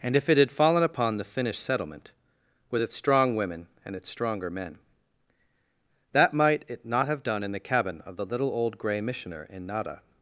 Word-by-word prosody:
And 125 +2 -1
if 140 +4 +3
it 160 - +7
had 140 -3 +7
fallen 160 +4 +5
upon 115 -9 0
the 100 - -4
Finnish 110 +2 -3
settlement, - - -4 0.6
with 120 -2 0
its 115 - -3
strong 130 -3 +4
women 85 -5 -4 0.2
and 100 - -10
its 95 - -11
stronger 110 -6 -4
men, 90 -3 -9 1.3
that - - +6
might 150 0 +3
it 120 -1 -11
not 120 +3 +1
have 150 -3 -3
done 110 -3 -2
in 100 - -5
the 100 - -5
cabin 95 - -1
of 95 - -15
the 100 - -5
little 130 +6 -2
old 115 -1 -2
gray 105 -1 -2
Missioner 105 -10 -7
in 95 -1 -13
Nada? 105 +2 -6
115 Hz, 200 wpm, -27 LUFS, 100-130 Hz, 1.3 s, it